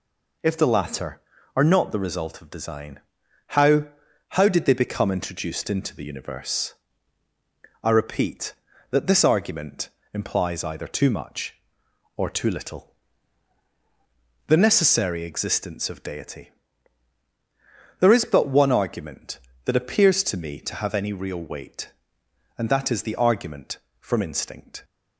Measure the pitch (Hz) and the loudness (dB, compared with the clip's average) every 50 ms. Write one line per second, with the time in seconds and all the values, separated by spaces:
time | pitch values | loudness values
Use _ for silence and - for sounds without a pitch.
0 | _ _ _ _ _ _ _ _ - 160 156 - 156 127 113 101 90 - - - | _ _ _ _ _ _ _ _ -2 -2 2 2 2 4 4 2 2 0 -6 -6
1 | 92 76 69 _ _ _ _ _ _ _ _ 135 147 156 180 190 - 175 127 104 | -8 -8 -8 _ _ _ _ _ _ _ _ 2 4 6 6 4 2 0 -2 -4
2 | 98 90 85 90 82 82 - - 85 76 - 82 - - 78 73 71 73 69 - | -4 -2 -4 -4 -6 -6 -8 -14 -16 -14 -12 -10 -8 -8 -10 -10 -10 -12 -14 -18
3 | _ _ _ _ _ _ _ _ _ _ - 143 143 147 151 151 147 - - _ | _ _ _ _ _ _ _ _ _ _ 2 4 6 6 6 4 2 -4 -16 _
4 | _ _ _ _ _ _ - - 196 208 175 175 143 - 127 - 127 - - - | _ _ _ _ _ _ 2 4 4 4 4 2 4 4 2 2 0 -4 0 0
5 | 113 98 95 92 - - 90 - - 85 82 - - - 101 98 - - - 78 | 0 0 0 -2 -4 -8 -10 -8 -8 -6 -6 -6 -4 -4 -4 -4 -4 -6 -10 -10
6 | 73 73 71 67 - - 65 65 - - - - - - - _ _ _ _ _ | -12 -10 -10 -10 -10 -10 -10 -8 -8 -6 -6 -6 -6 -8 -10 _ _ _ _ _
7 | _ _ _ _ _ _ _ _ _ _ _ _ - _ _ _ - 113 113 110 | _ _ _ _ _ _ _ _ _ _ _ _ -20 _ _ _ 0 4 4 4
8 | 107 - - - 117 90 - - - - - _ _ _ _ _ _ _ - 139 | 2 2 -2 -2 -2 -2 -2 -8 -12 -12 -12 _ _ _ _ _ _ _ 0 0
9 | - 143 190 - - 143 117 101 87 - 82 78 76 73 - - - - _ _ | 2 2 2 4 4 4 4 2 0 -4 -8 -8 -8 -10 -10 -12 -14 -14 _ _
10 | _ _ - 104 101 - - 98 90 87 87 82 - 80 80 78 80 - - - | _ _ -8 -8 -8 -2 -2 0 0 0 -2 -4 -6 -6 -6 -8 -10 -8 -2 0
11 | 147 135 110 80 60 - _ - - - _ _ _ _ _ _ _ _ _ _ | 0 2 2 -2 -6 -8 _ -10 -10 -10 _ _ _ _ _ _ _ _ _ _
12 | _ _ _ - 95 87 - - - 113 92 82 - - - 73 - _ _ _ | _ _ _ -4 -4 -4 -4 -2 -2 -2 -2 -2 -6 -10 -12 -12 -14 _ _ _
13 | _ _ _ _ _ _ _ _ _ _ _ _ _ _ _ _ _ _ _ _ | _ _ _ _ _ _ _ _ _ _ _ _ _ _ _ _ _ _ _ _
14 | _ _ _ _ _ _ _ _ _ - 156 165 202 220 208 - 160 - - 120 | _ _ _ _ _ _ _ _ _ 4 6 6 6 4 4 4 2 2 2 2
15 | 104 90 87 85 85 85 82 - - 95 - - - 90 80 - - - 87 80 | 0 0 -2 -2 -4 -6 -6 -6 -4 -2 -4 -4 -4 -8 -10 -8 -8 -10 -10 -10
16 | _ 78 76 73 67 - - 76 67 _ _ _ _ _ _ _ _ _ _ _ | _ -10 -10 -10 -12 -12 -16 -16 -18 _ _ _ _ _ _ _ _ _ _ _
17 | _ _ _ _ _ _ _ _ _ _ _ _ _ _ - - - - _ _ | _ _ _ _ _ _ _ _ _ _ _ _ _ _ -20 -20 -20 -20 _ _
18 | - 190 226 226 - - - 160 - 143 131 143 139 139 131 107 98 90 - - | 6 6 6 6 4 4 2 2 2 4 4 4 4 6 4 2 2 0 -4 -10
19 | 76 76 67 - - - - - _ _ _ _ _ - 120 123 - - - - | -10 -12 -14 -14 -14 -16 -16 -16 _ _ _ _ _ 0 0 0 0 0 2 4
20 | 202 196 190 - - - - 90 80 76 73 76 - - - - 110 101 - 101 | 6 6 4 2 -2 -4 -4 -4 -6 -6 -8 -8 -8 -10 -6 -4 -4 -2 -2 -2
21 | 98 104 104 90 95 95 92 87 82 - 73 71 69 - _ - - - _ _ | -2 -4 -4 -4 -4 -4 -4 -6 -6 -6 -8 -8 -8 -10 _ -14 -14 -14 _ _
22 | _ _ _ _ _ _ _ _ _ _ _ - 117 113 135 135 127 - 120 104 | _ _ _ _ _ _ _ _ _ _ _ -4 0 0 0 0 2 -2 -4 -2
23 | - 113 104 - 120 120 117 98 - 82 76 71 69 _ - - _ _ _ _ | -2 -6 -2 2 2 2 2 0 -4 -10 -10 -12 -12 _ -14 -14 _ _ _ _
24 | _ - 123 110 98 80 73 - - - 69 67 - - - - - _ _ _ | _ -2 0 0 0 -2 -4 -6 -6 -8 -10 -16 -16 -18 -20 -20 -20 _ _ _
25 | _ _ _ | _ _ _